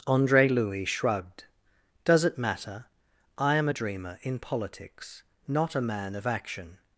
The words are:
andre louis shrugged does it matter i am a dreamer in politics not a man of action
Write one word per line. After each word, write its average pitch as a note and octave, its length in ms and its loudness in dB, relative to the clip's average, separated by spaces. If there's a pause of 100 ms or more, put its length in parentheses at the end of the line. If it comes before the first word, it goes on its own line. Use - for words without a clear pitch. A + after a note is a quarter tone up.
andre C3+ 400 6
louis G#2 380 0
shrugged F#2+ 600 -2 (600)
does E3 180 6
it F3 140 0
matter A2 480 -6 (520)
i C#3+ 180 2
am D3+ 140 2
a C#3+ 40 2
dreamer F#2+ 520 -6
in C3 160 -4
politics - 840 -8 (240)
not D3+ 280 0
a C#3 60 0
man G#2 340 -4
of G2+ 100 -8
action G2 540 -6 (200)